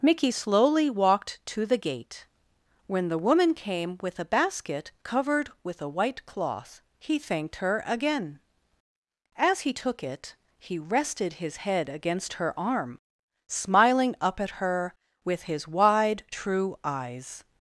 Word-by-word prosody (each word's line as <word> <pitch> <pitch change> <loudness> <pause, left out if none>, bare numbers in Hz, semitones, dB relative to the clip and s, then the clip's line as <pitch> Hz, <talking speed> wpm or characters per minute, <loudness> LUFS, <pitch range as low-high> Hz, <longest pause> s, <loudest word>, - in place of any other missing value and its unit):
Mickey 305 -3 +5
slowly 260 +8 +4
walked 200 -3 +2
to 215 0 -2
the 250 +2 +3
gate. 140 - -7 0.6
When 185 -3 -1
the 165 - 0
woman 320 - +5
came 180 - -5
with 185 -1 -5
a 175 - -5
basket 360 +4 0
covered 290 +3 0
with 175 -3 -9
a 145 - -5
white 200 - -2
cloth, - - -6 0.2
he 310 -1 -1
thanked 165 - -5
her 195 +3 0
again; 235 - -1 1.0
as 380 +1 +3
he 275 -4 -1
took 250 -5 -4
it 135 +1 -9 0.2
he 180 - -7
rested 200 - -1
his 160 -2 -7
head 185 -7 -1
against 170 +6 -4
her 165 -3 -3
arm, 230 - -2 0.5
smiling 240 +6 +5
up 185 +2 0
at 200 0 -5
her 180 -1 -1 0.3
with 180 -1 -2
his 160 -2 -5
wide 210 +4 +4
true 190 -1 -2
eyes. 130 -3 -7
195 Hz, 145 wpm, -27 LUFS, 170-250 Hz, 1.0 s, Mickey